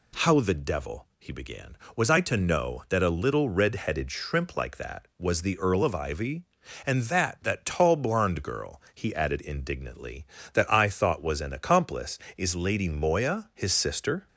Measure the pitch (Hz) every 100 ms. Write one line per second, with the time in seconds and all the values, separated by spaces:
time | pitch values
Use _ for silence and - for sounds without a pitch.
0 | _ - 170 151 98 76 71 78 60 55
1 | - _ - 64 62 52 50 - - -
2 | 117 160 180 117 87 78 62 62 - 92
3 | 87 82 127 147 139 90 104 101 - 78
4 | 65 - - 170 175 - 62 - - -
5 | _ _ 87 85 92 90 92 92 151 82
6 | 71 78 120 160 - _ - - - 131
7 | 113 180 151 - - 95 - - 175 160
8 | 120 113 104 82 - 55 50 - - -
9 | 117 - 76 71 - 71 67 67 62 58
10 | 62 65 - - - - 101 110 104 -
11 | 95 76 78 73 71 67 - 180 160 65
12 | 64 - - - 92 87 90 107 92 76
13 | 78 87 131 208 214 - 101 - - -
14 | - 175 -